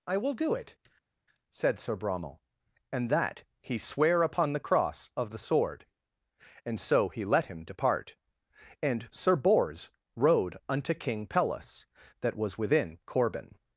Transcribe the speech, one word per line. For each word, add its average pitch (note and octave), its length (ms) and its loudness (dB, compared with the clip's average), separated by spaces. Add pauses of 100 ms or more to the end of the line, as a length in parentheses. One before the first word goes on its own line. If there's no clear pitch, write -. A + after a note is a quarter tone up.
I F#3 100 0
will B3 160 0
do C#4 220 0
it, E2 220 -10 (720)
said B2+ 300 0
Sir A2+ 160 -4
Bromel, F2+ 460 -4 (500)
and B2 180 -2
that C#3+ 340 0 (180)
he A#2+ 160 -4
sware E3 440 2
upon D#3 320 2
the C#3+ 60 -2
cross A#2 560 0
of A#2 140 -2
the G#2+ 80 -10
sword. A2 480 0 (800)
And A2+ 140 -4
so A#2 300 4
he G#2 160 -4
let C3+ 200 2
him E2 180 -12
depart, G2 520 -2 (680)
and A#2+ 300 -2
Sir - 240 2
Bors A#2 540 2 (260)
rode A#2 420 2 (100)
unto C#3 260 -2
King A2 320 -4
Pelles, - 600 -4 (340)
that A#2+ 160 -2
was G#2+ 220 -2
within A2 480 0
Corbin. - 520 -2 (200)